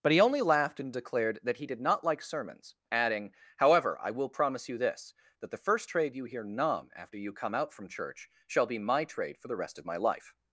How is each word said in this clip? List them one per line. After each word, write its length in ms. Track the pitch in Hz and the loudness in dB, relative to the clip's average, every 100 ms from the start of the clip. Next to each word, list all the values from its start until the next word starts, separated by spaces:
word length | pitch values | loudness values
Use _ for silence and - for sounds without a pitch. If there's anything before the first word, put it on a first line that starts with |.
But 80 | 147 | 6
he 80 | 160 | 8
only 220 | 233 285 | 6 6
laughed 380 | 185 151 147 - | 4 4 4 -2
and 120 | 135 | -6
declared 480 | 123 - 123 110 107 | -6 -2 0 0 0
that 140 | 120 117 | -4 -4
he 100 | 139 | -6
did 120 | 117 | -2
not 240 | 139 202 | 0 0
like 180 | 165 151 | 0 -2
sermons, 540 | - 156 104 - - _ _ | -4 -8 -8 -14 -20 _ _
adding: 420 | 117 117 107 101 _ - - | 0 2 0 -4 _ -20 4
'However, 420 | 139 170 127 76 | 8 8 4 -2
I 100 | 92 | -4
will 180 | 117 135 | -4 -6
promise 380 | - 143 131 - | 0 -2 -2 -8
you 100 | 120 | -2
this, 360 | 120 - - _ _ _ | -2 -2 -16 _ _ _
that 100 | - | -12
the 60 | 113 | -6
first 320 | - 220 - | 0 0 0
trade 280 | 175 151 | -2 -2
you 100 | 127 | -4
hear 200 | 120 123 | -10 -10
nam 460 | 104 110 156 98 64 | -8 -2 0 -2 -6
after 220 | - - 104 | -18 -16 -10
you 160 | 101 | -10
come 200 | 98 110 | -6 -4
out 200 | 113 151 | -4 -4
from 160 | - 92 | -8 -14
church 400 | - 76 - - _ _ | -10 -10 -10 -20 _ _
shall 200 | 147 117 | 0 0
be 120 | 117 | -2
my 240 | 104 139 | 0 0
trade 340 | 160 - 80 71 | -2 -6 -6 -8
for 120 | - | -10
the 80 | 104 | -6
rest 200 | 82 - | -6 -8
of 80 | |
my 120 | 80 85 | -8 0
life. 400 | 107 80 - _ _ | 0 0 -8 _ _